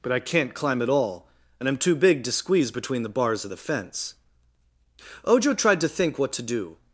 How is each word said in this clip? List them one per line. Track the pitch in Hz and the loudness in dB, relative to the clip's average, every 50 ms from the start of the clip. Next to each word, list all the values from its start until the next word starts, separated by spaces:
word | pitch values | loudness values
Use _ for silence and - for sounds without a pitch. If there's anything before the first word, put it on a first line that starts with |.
But | - 123 | -2 -2
I | 127 123 | -2 -2
can't | 120 - - 165 139 123 - | -2 2 2 2 2 0 -4
climb | - 151 143 131 123 | -4 -2 0 0 0
at | 120 120 | 2 2
all, | 139 143 123 104 90 85 - _ _ _ _ _ _ _ | 2 2 2 0 -4 -10 -14 _ _ _ _ _ _ _
and | 123 135 | -2 -2
I'm | 139 | -2
too | 127 - 180 170 | 0 2 0 2
big | 139 165 190 165 139 117 | 6 6 4 4 4 0
to | 123 | -4
squeeze | 113 - - - 190 180 139 113 | -4 -4 0 2 2 2 2 0
between | 113 123 - - 135 123 117 | -2 -8 -6 -4 -4 -4 -4
the | 110 | -4
bars | 101 131 123 113 110 98 - | -2 0 0 0 0 -2 -6
of | 98 | -10
the | 95 | -12
fence." | - - - 156 120 92 90 - - - - - _ _ _ _ _ _ _ _ _ _ _ _ _ _ _ _ - - - - - - | -10 -6 -4 -4 -4 -4 -8 -10 -10 -10 -10 -14 _ _ _ _ _ _ _ _ _ _ _ _ _ _ _ _ -20 -20 -20 -20 -8 2
Ojo | - 233 254 220 294 254 | 4 4 4 4 2 0
tried | - - 220 196 165 | 2 2 2 4 4
to | 156 156 | 0 -2
think | - - 185 156 131 - | 0 0 -2 -2 0 -2
what | 139 127 - | -2 -2 -2
to | - | -8
do. | 123 113 120 113 95 82 80 _ _ _ | -6 -4 -4 -4 -4 -8 -12 _ _ _